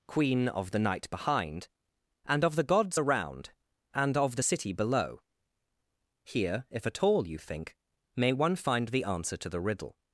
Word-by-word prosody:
Queen 130 Hz, -5 st, +2 dB
of 95 Hz, -5 st, -4 dB
the 105 Hz, -, 0 dB
night 105 Hz, 0 st, 0 dB
behind, 80 Hz, +4 st, -2 dB, 0.6 s
and 145 Hz, +2 st, +2 dB
of 170 Hz, -2 st, +4 dB
the 165 Hz, -, +3 dB
gods 185 Hz, 0 st, +3 dB
around, 100 Hz, -, 0 dB, 0.4 s
and 140 Hz, 0 st, +1 dB
of 140 Hz, -4 st, +2 dB
the 130 Hz, -, 0 dB
city 125 Hz, -, +1 dB
below 110 Hz, +8 st, 0 dB, 1.0 s
here, 115 Hz, +5 st, -2 dB
if 115 Hz, -2 st, -5 dB
at 115 Hz, -, -4 dB
all, 205 Hz, -, +5 dB
you 80 Hz, -1 st, -8 dB
think, 80 Hz, +1 st, -10 dB, 0.4 s
may 125 Hz, +1 st, +4 dB
one 160 Hz, +7 st, +3 dB
find 120 Hz, -9 st, 0 dB
the 130 Hz, +2 st, +1 dB
answer 90 Hz, -4 st, -3 dB
to -, -, -8 dB
the 85 Hz, -, -4 dB
riddle. 105 Hz, +1 st, -4 dB
125 Hz, 170 wpm, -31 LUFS, 100-145 Hz, 1.0 s, all